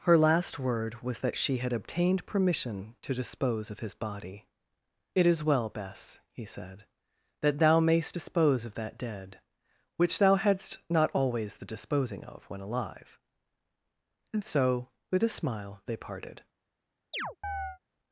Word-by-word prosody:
Her 170 -2 +8
last 160 +2 +4
word 115 -3 -2
was 125 -1 -4
that 125 - -1
she 135 -3 +2
had 125 0 -2
obtained 175 - +1
permission 125 - 0
to 135 - -2
dispose 125 -3 -2
of 105 - -10
his 110 -4 -6
body. 100 -2 -8 0.7
'It 180 -2 +5
is 165 -3 +4
well, 135 -7 +2
Bess,' 100 -3 -10
he - - -10
said, 95 +3 -11 0.6
'that 150 -1 +2
thou 160 0 +7
mayst 165 +1 +3
dispose 155 -8 +2
of 115 - -10
that 110 -1 -6
dead, 95 -5 -8 0.6
which 175 0 +3
thou 195 -1 +7
hadst 195 -2 +1
not 160 -2 +4
always 120 -6 0
the - - -13
disposing 125 -2 -2
of - - -15
when 100 - -10
alive.' 110 +1 -6 1.1
And 210 -2 -2
so, 130 -8 +1 0.2
with 185 +4 +3
a - - +4
smile, 105 - -5
they 115 -2 -3
parted. - - -11
125 Hz, 145 wpm, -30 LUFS, 110-165 Hz, 1.1 s, Her